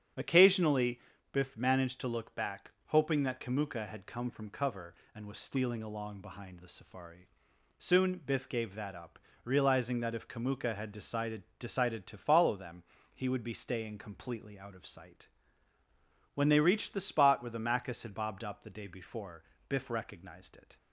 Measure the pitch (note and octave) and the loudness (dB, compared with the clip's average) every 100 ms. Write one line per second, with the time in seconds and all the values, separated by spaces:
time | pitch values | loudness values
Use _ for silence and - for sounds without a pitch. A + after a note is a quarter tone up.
0 | _ - - E3+ F#3+ F#3 E3 C#3 B2 A#2+ | _ -8 6 10 10 8 4 4 2 -2
1 | - _ _ - C3+ A2 B2+ C3 C3 - | -14 _ _ -2 -2 0 2 2 2 -2
2 | B2+ A#2 A2 - G#2+ G2 - _ _ D#3 | -4 -4 -6 -6 -4 -6 -14 _ _ 2
3 | D#3 D#3 C3+ B2 - C3 D3 A#2 G#2 G2+ | 4 0 0 -4 -2 -2 0 -4 -6 -10
4 | - A#2+ B2 - G#2 - C#3 G2 E2+ - | -10 -6 -6 -6 -12 -2 -2 -2 -14 -16
5 | _ G#2+ G#2 G2+ - C3+ B2+ A#2 A2 G#2+ | _ -12 -10 -8 -4 0 0 -2 -6 -6
6 | G#2 G2+ F#2+ F#2+ F#2+ F2+ F2+ - - F#2+ | -6 -8 -12 -12 -12 -12 -12 -14 -12 -14
7 | F2 F2 F2+ _ _ _ _ _ - F3+ | -14 -16 -20 _ _ _ _ _ 4 4
8 | F#3 F3+ C3+ C3+ - A#2+ A2+ G2+ G2+ F#2 | 4 -2 -2 -2 0 -2 -2 -4 -8 -8
9 | E2+ - _ _ A#2 C#3 C#3 C3 A#2+ B2 | -14 -20 _ _ 0 2 4 4 2 -2
10 | A#2 A2+ - A#2+ B2 C3 B2 G2+ G#2+ G#2 | -2 -4 -6 -4 -2 0 -2 -2 -6 -6
11 | - A2+ A2+ A2 - _ A#2+ - B2 A2+ | -4 -2 -4 -6 -12 _ -4 0 0 0
12 | - G2+ - D#3+ E3 G2 F2 F2 - - | -10 -6 6 6 6 2 -8 -14 -18 -20
13 | _ - B2+ B2+ A2+ G#2+ - A#2 A2 G#2+ | _ -6 -2 -2 -2 -6 -4 -4 -4 -8
14 | G#2 G2+ - A#2 G#2+ G2+ G2+ F#2 - - | -10 -10 -6 -6 -8 -14 -14 -14 -12 -12
15 | F2 - - _ _ _ _ _ _ _ | -14 -20 -20 _ _ _ _ _ _ _
16 | _ _ _ - C#3+ D3+ D#3 G#3+ - G3+ | _ _ _ 2 6 6 6 2 -2 -4
17 | - - C#3 C3 B2 A2 A2+ B2 - A#2+ | -2 6 6 6 -2 -4 0 0 -2 -6
18 | A2 G2 G#2+ G2 G#2+ G2+ G#2+ G2+ G2+ F#2 | -6 -4 -4 -4 -8 -8 -12 -12 -12 -12
19 | - A#2 G2 E2 _ _ _ C3+ - A#2 | -10 -8 -8 -14 _ _ _ -2 0 -4
20 | - F2+ F2+ F2 - - - - _ | -4 -14 -14 -14 -16 -18 -20 -20 _